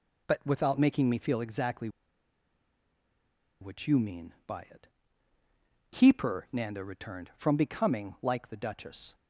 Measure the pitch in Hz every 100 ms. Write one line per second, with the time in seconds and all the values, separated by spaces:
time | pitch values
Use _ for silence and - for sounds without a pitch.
0 | _ _ - 156 139 139 143 135 147 -
1 | 127 120 - 117 117 110 123 - 110 -
2 | _ _ _ _ _ _ _ _ _ _
3 | _ _ _ _ _ _ 98 - - 139
4 | 107 87 85 - - 95 - - _ _
5 | _ _ _ _ _ _ _ _ _ -
6 | 262 - 123 92 - 127 107 101 98 95
7 | - 92 90 - 156 147 151 - 214 117
8 | 101 - 127 123 - 104 110 101 82 -
9 | - -